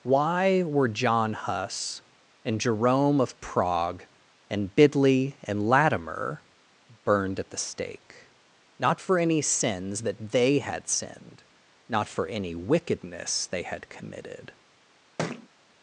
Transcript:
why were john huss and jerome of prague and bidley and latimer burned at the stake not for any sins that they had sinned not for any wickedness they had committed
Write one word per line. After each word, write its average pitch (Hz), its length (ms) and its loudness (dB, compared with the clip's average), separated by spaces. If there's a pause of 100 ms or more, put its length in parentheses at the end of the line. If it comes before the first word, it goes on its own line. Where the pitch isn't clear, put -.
why 180 600 2
were 143 240 2
john 110 460 2
huss - 680 -6 (420)
and 110 160 -2
jerome 127 640 2
of - 180 -2
prague 90 640 -2 (440)
and 101 260 -4
bidley 135 680 4
and 104 180 -4
latimer 113 800 2 (640)
burned 98 340 2
at - 120 -10
the 95 60 -10
stake - 680 -12 (520)
not 131 200 2
for 185 200 0
any 165 240 2
sins 101 580 -2
that 107 300 -6
they 135 260 4
had 98 300 -6
sinned - 560 -8 (440)
not 107 200 0
for - 180 -4
any 92 300 -6
wickedness 87 880 -2
they 87 160 -6
had - 280 -10
committed - 640 -16 (1300)